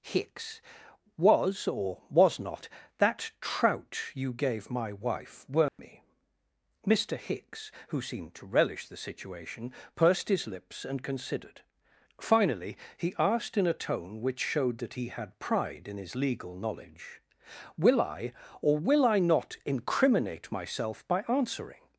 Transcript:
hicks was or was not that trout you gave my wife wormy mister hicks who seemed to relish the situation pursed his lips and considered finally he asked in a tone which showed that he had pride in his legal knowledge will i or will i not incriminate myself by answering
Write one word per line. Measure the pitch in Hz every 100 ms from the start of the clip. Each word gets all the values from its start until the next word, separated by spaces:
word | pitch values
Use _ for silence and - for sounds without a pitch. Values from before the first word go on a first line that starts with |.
hicks | - 170 - - - - - - - - _ -
was | 180 151 151 196 -
or | 123 95 90 _
was | 143 180 -
not | 98 - - - - _
that | 208 226 - _
trout | - - 226 120 - - -
you | 135 131
gave | 117 139 113 -
my | 123 110
wife | 98 120 92 - - -
wormy | 143 147 - - - _ _ _ _ _ _ _ _
mister | - 214 - 147
hicks | - - _ - - - -
who | 143
seemed | - 110 82
to | - 95
relish | 120 135 - -
the | -
situation | - - - 87 82 - 120 - -
pursed | - 165 196 -
his | 190 -
lips | 92 _ -
and | 131 135
considered | 131 135 - 131 - - _ _ _ _ _ _
finally | - 226 190 98 92 - - -
he | 170 -
asked | 165 226 - 214
in | 180
a | 160
tone | - 113 87 110
which | 123 131
showed | - 151 131 117
that | 120
he | - 120
had | - 104 _
pride | - 214 98 76 95
in | 101
his | 90
legal | 127 139 120 90 90
knowledge | 107 95 85 78 - - _ _ - - - -
will | 180 262
i | 85 76 117 - - -
or | 147 151
will | 180 294
i | 254 208
not | 175 151 - - -
incriminate | 135 - - 269 202 104 82 -
myself | 101 87 - 110 110 -
by | 180 233
answering | 269 247 - 85 - _